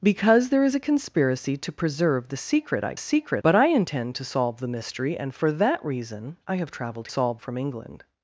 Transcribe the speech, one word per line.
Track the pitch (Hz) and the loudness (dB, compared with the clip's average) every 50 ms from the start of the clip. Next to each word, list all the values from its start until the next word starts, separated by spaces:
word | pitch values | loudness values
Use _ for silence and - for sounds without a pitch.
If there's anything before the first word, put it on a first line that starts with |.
| 180 | 4
"Because | 208 196 - 202 220 226 240 247 254 | 2 2 4 4 6 6 6 6 4
there | 277 269 277 | 2 4 4
is | 269 254 | 4 2
a | 277 | 0
conspiracy | - - 294 277 - - _ 170 139 131 127 127 - 139 135 | 0 2 0 0 0 0 _ 2 2 2 2 0 -2 -4 -4
to | 139 - - | -4 -6 -10
preserve | - - 170 160 139 147 175 165 139 127 120 - | -6 -2 -4 -2 0 2 2 2 2 0 -2 -6
the | 139 | -10
secret!" | - - - - 302 294 - 139 104 - | -10 -2 0 0 0 2 0 -2 -2 -2
I | - 131 | -4 -6
secret. | - - - - 302 294 - - 107 | -8 -4 0 0 0 0 0 -2 2
"But | - 160 170 | 4 4 6
I | 208 262 | 6 6
intend | 330 330 240 180 - 151 131 117 120 120 | 6 4 2 2 0 -2 -4 -4 -4 -6
to | - 135 | -8 -10
solve | - - 135 123 120 113 117 | -4 0 0 0 0 -2 -4
the | 127 | -6
mystery, | 123 123 117 110 - - - 131 139 170 | -4 -4 -6 -6 -10 -6 -4 -4 -2 -2
and | - 139 135 - | -4 -6 -8 -4
for | - 160 156 | 0 0 0
that | 151 156 202 247 339 - - | 2 2 2 0 0 -2 -4
reason | 151 135 123 117 110 113 107 107 131 170 _ _ | -6 -4 -4 -6 -8 -10 -10 -10 -12 -14 _ _
I | - 190 | -6 -4
have | 185 170 139 | -4 -4 -6
traveled | - - 127 117 113 113 113 | -6 -8 -8 -6 -6 -8 -10
solve | - - 139 127 120 117 | -6 -2 0 0 0 -2
from | 113 - - 120 | -6 -8 -8 -6
England." | 127 135 143 127 113 - - 73 73 - _ _ _ | -4 -4 -4 -6 -8 -12 -12 -16 -18 -20 _ _ _